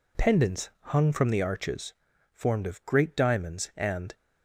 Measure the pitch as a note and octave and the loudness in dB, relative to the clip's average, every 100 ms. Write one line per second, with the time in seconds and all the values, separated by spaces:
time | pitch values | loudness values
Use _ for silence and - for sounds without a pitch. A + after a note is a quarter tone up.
0 | _ - - G3+ A2 F#2 - _ - D3 | _ 0 2 4 2 -2 -10 _ -2 2
1 | D3+ D3 B2 G#2+ F#2 F#2+ - - - _ | 2 2 0 2 -2 -4 -6 -8 -10 _
2 | _ _ _ _ B2 A2 F#2+ - - C3+ | _ _ _ _ -2 0 -4 -8 2 2
3 | D#3 - B2 A2+ E2+ E2+ - - G2+ F2+ | 2 2 2 0 -4 -8 -10 -4 -4 -4
4 | F2+ - _ _ | -8 -14 _ _